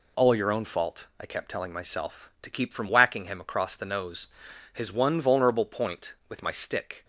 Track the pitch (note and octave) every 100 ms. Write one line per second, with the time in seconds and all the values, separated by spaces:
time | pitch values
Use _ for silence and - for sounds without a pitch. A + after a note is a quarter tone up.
0 | _ - B2+ A2+ G2+ G#2+ G#2+ - E2 -
1 | - _ - - - G2+ F2+ F2 F2+ F2+
2 | D2+ - - _ - - B2 - G#2 A#2+
3 | B2 G#2+ F#2 F#2+ F2+ - F#2+ - G2 G2+
4 | F2+ E2+ - - - - - - A2 G#2
5 | C3+ E3 C3 C3+ B2+ A2+ G#2 - A2 F2
6 | - - _ A2 E2+ - - B2 - -